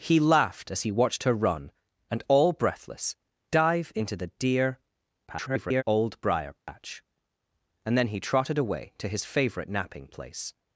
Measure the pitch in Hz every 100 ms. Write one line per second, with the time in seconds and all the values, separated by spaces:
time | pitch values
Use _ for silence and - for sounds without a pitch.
0 | - 165 151 156 107 - - 95 110 104
1 | 120 - 131 113 107 78 71 _ _ _
2 | _ 113 - 139 170 170 110 - - -
3 | - - _ _ _ 160 160 170 165 -
4 | 107 95 87 _ 131 127 131 131 _ _
5 | _ _ - - - 131 - 131 123 107
6 | 113 - 104 82 71 - - - - -
7 | _ _ _ _ _ _ _ _ 113 123
8 | 120 101 - 131 113 147 117 80 - -
9 | 101 104 - 147 131 92 82 101 92 76
10 | 67 - 64 - - _ _